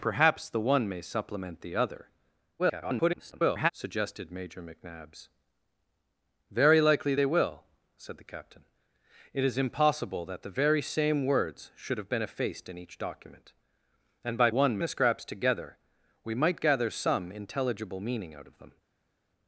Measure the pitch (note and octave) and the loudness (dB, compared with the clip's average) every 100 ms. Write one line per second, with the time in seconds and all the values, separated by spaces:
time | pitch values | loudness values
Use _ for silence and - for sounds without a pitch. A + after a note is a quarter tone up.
0 | A#2 G#2 D#3+ D3+ - A2+ A2+ C#3 G#2+ F2+ | 0 6 4 4 -4 0 4 4 2 -4
1 | - A2+ G#2+ G2+ F#2 E2 F2+ F#2 A#2 - | -4 -6 -4 -6 -6 -8 -4 -2 -2 -4
2 | - _ _ _ _ _ F3+ F2 - A#2+ | -16 _ _ _ _ _ 0 0 -4 0
3 | E3+ F3 - - E3 F2 D3+ - G2 A2 | 0 -2 -10 -2 0 2 -2 -2 -6 -4
4 | G#2 - E2+ F2+ F#2 - E2 D#2+ F2 E2 | -4 -4 -10 -8 -8 -10 -12 -12 -12 -12
5 | D#2 - - _ _ _ _ _ _ _ | -14 -18 -20 _ _ _ _ _ _ _
6 | _ _ _ _ _ G#2+ C#3+ D#3+ D3+ D3 | _ _ _ _ _ 4 6 8 6 4
7 | D3 C#3 C#3 E3 G2 D#2 _ _ _ _ | 2 2 4 4 2 -2 _ _ _ _
8 | - D#2+ - E2 - - _ _ _ _ | -14 -14 -12 -12 -12 -20 _ _ _ _
9 | _ - - C3+ C3 A2+ C3 - D3+ C#3 | _ -20 -8 0 0 0 -2 4 2 2
10 | G#2 F2+ E2+ F2+ G2+ F#2+ D3 D3+ - - | -4 -4 -6 -8 -6 0 2 2 0 0
11 | D3+ D3+ C3+ C3+ F2 - - - - A2+ | 2 2 2 2 0 -6 -20 -16 -6 -4
12 | G2 A#2 G#2+ - A#2+ E2+ - F2 F2 - | -2 -4 -4 -2 -4 -4 -10 -12 -12 -8
13 | G2 D#2+ - - - _ _ _ _ _ | -8 -8 -16 -20 -20 _ _ _ _ _
14 | _ _ A#2+ A2+ A#2+ A#2 C#3 G#2 - - | _ _ -6 2 4 6 2 2 -2 2
15 | B2+ A2+ - G#2 B2 G2+ D2 - _ _ | 2 2 -6 -2 0 0 -4 -14 _ _
16 | _ _ A2+ A2+ D#3+ F3 D#3 C3 A#2 - | _ _ -6 0 0 2 2 2 0 0
17 | E3+ B2 F2+ G#2 G#2 C#3+ B2+ A2 G#2 F#2+ | 0 0 -2 -10 -6 -2 -2 -2 -6 -4
18 | G#2+ B2 E2+ D2+ C#2+ _ D2+ _ _ _ | -4 -4 -6 -12 -18 _ -20 _ _ _
19 | _ _ _ _ | _ _ _ _